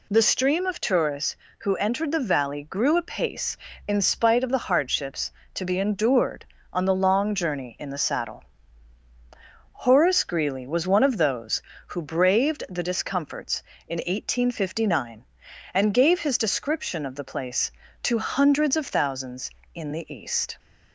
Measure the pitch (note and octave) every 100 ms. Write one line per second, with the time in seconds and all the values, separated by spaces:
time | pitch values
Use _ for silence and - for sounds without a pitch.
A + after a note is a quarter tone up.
0 | _ G#3 A3 - C4+ D#4+ F#4 - - F#3
1 | D3+ C#3+ - - - _ G3+ F#3+ G#3 A#3+
2 | D4+ D#4 A3 D#3+ C#3+ D3 D3 F#3+ C4 E4+
3 | E4+ - E3+ - - - - - - G3+
4 | - - A3+ A#3+ A#3+ B3 - F3 C3 -
5 | C#3 - - - - - F3+ F3+ G3+ G3
6 | A3 C4+ C#3+ B2 - - _ F3+ F#3+ F#3+
7 | F#3+ G3 G#3 G3+ E3+ C#3+ B2 - C#3+ C#3
8 | - C3+ A#2 A#2 - _ _ - - -
9 | _ - - - - - _ - B3 C4
10 | E4+ F#4 - E3+ D3 C3+ B2+ E3 F3 G3+
11 | C4+ A3 D3+ B2 A2+ - - - - F3+
12 | D3 D#3+ F3+ G#3 C#4+ D4+ - F3 F3 F3+
13 | - F#3+ D3+ A#2 - - - - - D#3+
14 | - G3 - - B3 A#3+ F#3+ - A3 D#3
15 | A#2+ A2 - _ - - - F#3+ G#3 G#3
16 | D4 F4 D4+ B3 G#3+ - - D#4 - E3
17 | C#3+ C3+ C3+ D3+ B2+ B2 - - - -
18 | - A#3 - - C#4 C#4+ D4+ D#4 C#4+ F3+
19 | C#3+ C3 C3 B2+ - - _ E3 D3+ D#3
20 | - B2+ E2+ - - - _ _ _